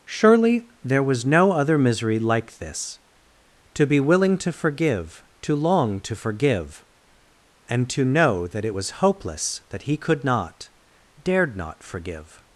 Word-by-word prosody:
Surely 230 +1 +4 0.2
there 135 +1 +1
was 130 -3 -1
no 170 +7 +5
other 155 -1 +2
misery 115 -4 +1
like 115 0 -2
this - - -9 0.7
to 150 - +2
be 145 0 +3
willing 185 +6 +3
to 175 - -4
forgive, 145 - -3 0.2
to 150 - -1
long 150 - +1
to 115 - -8
forgive; 105 - -3 0.9
and 120 +1 -1
to 140 +1 -1
know 130 - +2
that 105 +4 -7
it 110 - -4
was 95 0 -5
hopeless 190 - -2
that - - -12
he 150 +2 -2
could 155 -1 -2
not, 115 -10 -3 0.5
dared 180 - 0
not 80 -4 -11
forgive. 80 -4 -13
135 Hz, 150 wpm, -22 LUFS, 110-160 Hz, 0.9 s, no